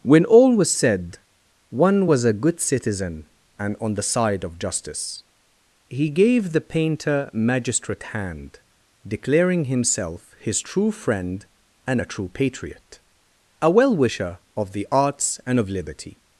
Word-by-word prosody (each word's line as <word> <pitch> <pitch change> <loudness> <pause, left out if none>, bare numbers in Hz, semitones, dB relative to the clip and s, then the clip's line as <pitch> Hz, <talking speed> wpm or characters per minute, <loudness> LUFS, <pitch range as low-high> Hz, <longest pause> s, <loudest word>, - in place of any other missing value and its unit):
When 160 +3 +7
all 245 +2 +8
was 180 -8 +3
said, 90 -3 0 0.5
one 185 - +3
was 145 -7 +3
a 115 - +4
good 160 +12 -1
citizen 100 - -2 0.3
and 105 0 -5
on 110 -2 -3
the 100 - -4
side 105 -3 0
of 85 -2 -13
justice. - - -6 0.7
He 150 +5 -2
gave 200 +3 +3
the 155 - +1
painter 155 -3 -2
magistrate 120 +1 -1
hand, 85 -9 -10 0.5
declaring 160 - +1
himself 120 -10 -1
his - - -2
true 210 +4 -1
friend 95 - -5 0.4
and 130 -2 0
a - - -4
true 95 -4 -9
patriot, 130 -1 -6 0.6
a 160 - +5
well 245 +3 +5
wisher 100 - -1 0.2
of 105 -3 -5
the 100 0 -7
arts 140 +1 +1
and 125 0 +1
of 105 -5 -1
liberty. 95 -2 -10
125 Hz, 145 wpm, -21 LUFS, 100-160 Hz, 0.7 s, all